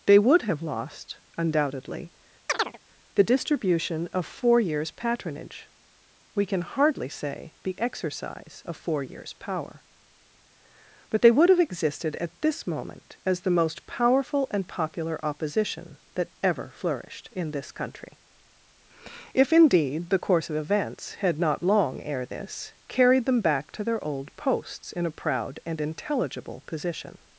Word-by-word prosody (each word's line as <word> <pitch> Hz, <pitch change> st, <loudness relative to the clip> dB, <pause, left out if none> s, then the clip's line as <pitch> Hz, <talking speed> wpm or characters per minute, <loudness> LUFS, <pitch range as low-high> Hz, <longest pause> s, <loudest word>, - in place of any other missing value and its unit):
They 200 Hz, -, +11 dB
would 260 Hz, -, +7 dB
have 165 Hz, -8 st, -2 dB
lost, 155 Hz, -3 st, -7 dB, 0.2 s
undoubtedly, 155 Hz, 0 st, -1 dB, 1.0 s
the 200 Hz, -, +8 dB
distribution 180 Hz, -, +1 dB
of 185 Hz, -2 st, -1 dB
four 240 Hz, +4 st, +4 dB
years' 155 Hz, -7 st, -1 dB
patronage; 235 Hz, 0 st, -5 dB, 0.7 s
we 200 Hz, -1 st, +2 dB
can 190 Hz, -1 st, -1 dB
hardly 275 Hz, -, +1 dB
say 145 Hz, +2 st, -7 dB
the 185 Hz, -1 st, -3 dB
exercise 240 Hz, +4 st, -5 dB
of 170 Hz, -, -7 dB
four 155 Hz, -2 st, -2 dB
years' 135 Hz, -, -10 dB
power; -, -, -7 dB, 1.3 s
but 220 Hz, -, 0 dB
they 235 Hz, -, +11 dB
would 300 Hz, +9 st, +7 dB
have 370 Hz, -1 st, +8 dB
existed 160 Hz, -, -1 dB
at 170 Hz, 0 st, -6 dB
this 310 Hz, -1 st, 0 dB
moment -, -, -7 dB
as 185 Hz, -1 st, +1 dB
the 180 Hz, -1 st, +2 dB
most 160 Hz, -1 st, 0 dB
powerful 270 Hz, +3 st, +2 dB
and 195 Hz, -3 st, -1 dB
popular 160 Hz, -2 st, -4 dB
Opposition 150 Hz, +7 st, -3 dB, 0.2 s
that -, -, -2 dB
ever -, -, 0 dB
flourished -, -, -5 dB
in 175 Hz, -8 st, -4 dB
this 140 Hz, -2 st, -6 dB
country, -, -, -9 dB, 1.1 s
if, 270 Hz, +4 st, +5 dB
indeed, 170 Hz, -, +6 dB
the 190 Hz, -, +3 dB
course 175 Hz, -4 st, +2 dB
of 155 Hz, -, -2 dB
events 200 Hz, +7 st, -2 dB
had 180 Hz, -6 st, 0 dB
not 165 Hz, -1 st, +1 dB
long 190 Hz, -7 st, +3 dB
ere 135 Hz, -4 st, -4 dB
this -, -, -8 dB, 0.2 s
carried 255 Hz, -1 st, +5 dB
them 255 Hz, -2 st, +3 dB
back 155 Hz, -, +1 dB
to 210 Hz, -, -6 dB
their 230 Hz, 0 st, -1 dB
old 140 Hz, -2 st, -6 dB
posts 265 Hz, -4 st, -3 dB
in 175 Hz, -1 st, -2 dB
a 165 Hz, -, -2 dB
proud 150 Hz, -2 st, -3 dB
and 160 Hz, -1 st, -5 dB
intelligible 160 Hz, -, -4 dB
position. 165 Hz, +1 st, -6 dB
175 Hz, 145 wpm, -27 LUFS, 155-235 Hz, 1.3 s, They